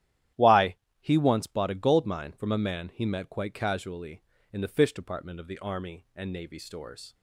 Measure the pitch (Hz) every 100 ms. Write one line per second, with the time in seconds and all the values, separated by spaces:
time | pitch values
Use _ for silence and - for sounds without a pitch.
0 | _ _ _ - 120 107 95 - _ _
1 | - 156 139 113 - 110 95 95 127 160
2 | 107 85 76 - 104 107 101 87 87 -
3 | 113 92 92 - 101 - 107 95 95 87
4 | 85 - _ _ _ 101 95 - 147 -
5 | - 90 87 85 85 92 101 92 90 82
6 | _ - 95 90 85 78 - 85 64 69
7 | - _